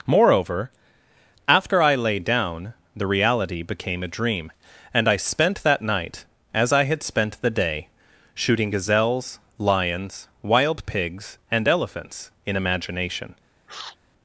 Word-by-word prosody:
Moreover, - - +4 0.8
after 185 0 +5
I 150 -2 +6
lay 110 -5 0
down, 100 -2 -2 0.2
the 100 -2 -3
reality 100 -3 +1
became 90 +1 -6
a - - -4
dream, 90 -3 -3 0.4
and - - +3
I - - +5
spent 180 +6 0
that 145 -5 +4
night, 105 -6 -4 0.3
as 120 +5 +2
I 140 0 +6
had 150 +2 -2
spent 110 0 -2
the 120 - +1
day, 80 -9 -2 0.4
shooting 110 -4 0
gazelles, 110 +6 0 0.2
lions, 95 -3 -1
wild 130 +9 +2
pigs, 95 +1 -5
and 115 -1 +1
elephants - - -2
in 100 - -3
imagination. 90 -1 -3
105 Hz, 125 wpm, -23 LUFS, 90-120 Hz, 0.8 s, I